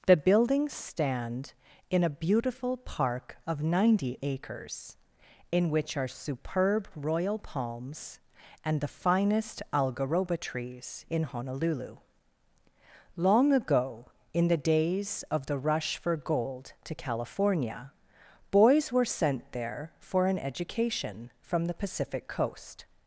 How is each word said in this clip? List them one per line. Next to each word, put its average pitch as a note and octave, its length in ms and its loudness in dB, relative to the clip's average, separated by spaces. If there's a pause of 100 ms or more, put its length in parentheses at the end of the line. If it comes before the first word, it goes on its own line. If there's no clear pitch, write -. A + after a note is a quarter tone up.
The F3+ 100 8
buildings A#3+ 560 4
stand B2+ 800 -4 (380)
in F3+ 120 4
a E3+ 60 2
beautiful A#3 680 0
park C3 720 -4
of D3+ 160 -4
ninety E3+ 640 2
acres, - 720 -8 (540)
in F3 180 2
which D3+ 260 0
are C3+ 120 -2
superb F#3+ 880 -2
royal E3 420 -2
palms B2 800 -8 (480)
and D#3 160 0
the D3 60 -2
finest G3+ 760 0 (120)
algaroba D3 680 0
trees B2 680 -10
in D#3+ 140 0
Honolulu. C3 760 -4 (1200)
Long G#3+ 360 4
ago, C3 540 2 (280)
in E3+ 120 4
the E3+ 120 4
days E3 760 0
of C#3+ 160 -2
the C#3+ 100 0
rush D3+ 400 -2
for E3+ 180 0
gold C3 580 -4 (100)
to - 100 -8
California, C3 960 -2 (600)
boys B3 400 6
were B3 140 4
sent C#3 460 -2
there A#2 460 -6
for F#3 300 0
an F#3+ 100 0
education C3+ 920 -4 (100)
from E3+ 240 0
the F3 80 -2
Pacific - 540 -4
Coast. - 580 -4 (200)